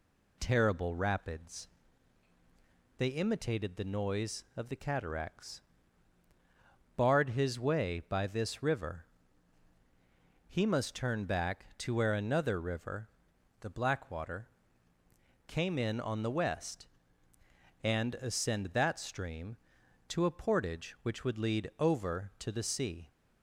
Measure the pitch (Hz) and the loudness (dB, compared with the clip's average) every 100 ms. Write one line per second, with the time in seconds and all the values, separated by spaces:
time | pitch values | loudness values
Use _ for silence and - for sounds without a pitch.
0 | _ _ _ _ - 123 110 87 87 85 | _ _ _ _ 2 6 6 4 0 2
1 | 98 98 - 80 85 - - _ _ _ | 2 2 -2 -8 -10 -14 -14 _ _ _
2 | _ _ _ _ _ _ _ _ _ - | _ _ _ _ _ _ _ _ _ -2
3 | 131 143 202 220 - 113 101 90 95 101 | -2 0 0 0 0 0 -2 -4 -2 0
4 | 101 101 110 - - - 117 120 147 139 | 0 0 -2 -6 -10 -10 -8 -6 -2 -2
5 | 82 78 80 - - - _ _ _ _ | -2 -4 -4 -8 -16 -16 _ _ _ _
6 | _ _ _ _ _ _ - _ _ - | _ _ _ _ _ _ -20 _ _ 2
7 | 123 143 139 120 135 120 127 160 92 85 | 6 6 4 2 0 2 0 2 2 -2
8 | - 98 98 110 110 - 143 143 82 87 | -2 -2 0 0 -2 0 0 0 -2 -8
9 | - _ _ _ _ _ - _ _ _ | -14 _ _ _ _ _ -20 _ _ _
10 | _ _ _ _ - 170 214 160 - - | _ _ _ _ -4 0 4 4 2 -2
11 | 127 110 95 92 85 98 - - - 117 | -2 0 0 2 2 -2 -10 -8 -2 2
12 | 110 104 104 151 143 92 87 85 - 101 | 4 2 2 2 2 0 -2 -4 -6 -8
13 | 107 _ _ _ _ _ 107 110 127 135 | -10 _ _ _ _ _ -12 0 0 0
14 | - 82 80 90 117 _ _ _ _ _ | -2 -6 -4 -8 -10 _ _ _ _ _
15 | _ _ _ _ - 151 180 156 113 110 | _ _ _ _ -6 -2 0 2 0 0
16 | 110 107 113 143 151 78 - - - _ | -2 -2 0 0 0 -2 -8 -12 -18 _
17 | _ _ _ - - - - _ 110 110 | _ _ _ -20 -20 -20 -20 _ 0 2
18 | 120 - 127 - - 107 92 120 151 - | 0 -2 -4 -2 0 0 0 2 2 0
19 | - - 90 80 92 113 _ _ _ _ | -10 -6 -6 -6 -8 -12 _ _ _ _
20 | _ - 170 - - 202 92 82 - - | _ 0 0 0 2 2 2 -4 -8 -4
21 | 120 113 127 110 110 110 - - 156 147 | -4 -2 -2 0 2 2 0 0 2 2
22 | 92 87 98 - - 104 - - 123 85 | 0 -2 -6 -8 -6 -4 -4 -2 -4 -4
23 | 82 _ _ _ | -14 _ _ _